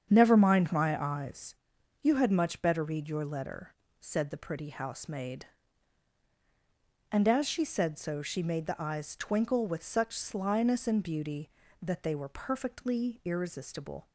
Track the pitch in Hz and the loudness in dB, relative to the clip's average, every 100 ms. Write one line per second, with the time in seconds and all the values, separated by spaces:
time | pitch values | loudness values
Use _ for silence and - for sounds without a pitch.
0 | _ 208 226 226 196 190 170 160 156 151 | _ 8 10 10 8 6 4 2 0 0
1 | 143 143 135 - - - _ _ _ _ | -2 -4 -6 -12 -18 -20 _ _ _ _
2 | 294 277 247 190 170 - - 160 151 156 | 2 4 4 4 2 2 0 2 -2 -4
3 | 147 151 147 147 135 50 - _ _ _ | -4 -4 -4 -6 -8 -10 -14 _ _ _
4 | - 165 147 - - 147 147 - 135 117 | -6 -4 -4 -6 -8 -8 -8 -8 -8 -8
5 | - 143 127 131 - _ _ _ _ _ | -10 -8 -8 -10 -14 _ _ _ _ _
6 | _ _ _ _ _ _ _ _ _ _ | _ _ _ _ _ _ _ _ _ _
7 | _ 208 208 247 294 - 311 - 165 156 | _ 2 4 4 0 -2 -2 0 -2 -2
8 | - 147 147 - 170 165 160 - 156 151 | -6 -6 -4 -4 -2 -2 -4 -6 -4 -6
9 | 156 - - 214 226 247 214 170 - 226 | -8 -12 -2 0 2 0 0 -4 -2 -2
10 | 226 - - 196 190 214 240 247 - 220 | 0 -4 -8 -4 0 2 2 0 0 0
11 | 170 156 151 147 156 _ _ _ 175 175 | 0 -4 -4 -6 -10 _ _ _ -6 -4
12 | 160 147 139 - - 262 247 - 247 240 | -2 -4 -6 -10 -4 -4 -4 -6 -4 -2
13 | 247 226 180 175 175 139 - - 139 139 | -2 -4 -4 -4 -4 -8 -12 -12 -10 -12
14 | _ | _